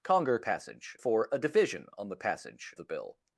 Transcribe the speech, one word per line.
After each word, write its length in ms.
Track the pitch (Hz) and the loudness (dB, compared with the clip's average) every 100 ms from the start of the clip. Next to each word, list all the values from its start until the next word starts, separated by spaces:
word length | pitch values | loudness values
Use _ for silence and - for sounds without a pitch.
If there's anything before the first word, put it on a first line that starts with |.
Conger 360 | - 185 135 117 | 4 4 4 0
passage 580 | - 85 - - - - | 0 -4 -4 -16 -16 -6
for 320 | 127 113 - | 0 2 2
a 80 | 139 | 0
division 480 | 147 208 180 82 - - | 4 4 4 -2 -10 -12
on 120 | 101 | -10
the 80 | 92 | -4
passage 580 | 107 78 57 57 - - | -2 -2 -8 -14 -16 -14
the 80 | |
bill. 340 | - 78 50 - _ | -8 -8 -8 -16 _